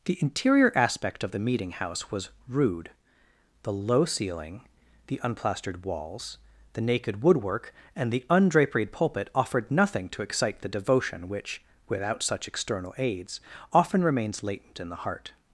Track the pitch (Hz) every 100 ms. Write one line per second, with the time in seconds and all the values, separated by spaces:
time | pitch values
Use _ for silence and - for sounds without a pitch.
0 | - 185 147 - 262 277 262 135 120 -
1 | 98 - 98 101 113 123 92 87 90 87
2 | - 104 92 - - 127 131 85 82 _
3 | _ _ _ _ _ _ - 101 104 123
4 | 156 - 98 85 78 101 - _ _ _
5 | - 135 123 110 110 92 - 90 95 80
6 | 78 98 - - - _ - - 113 120
7 | - 101 147 160 101 104 - - - -
8 | 120 123 - 180 190 156 139 120 104 -
9 | 160 101 98 131 120 131 107 147 202 -
10 | 92 - 104 - 113 - 95 104 95 131
11 | - 87 90 101 - - _ _ _ 98
12 | 101 113 - 98 - - - 101 90 -
13 | 131 92 92 - - - - 165 170 190
14 | 170 131 107 - 101 101 _ - 87 85
15 | 104 85 - _ _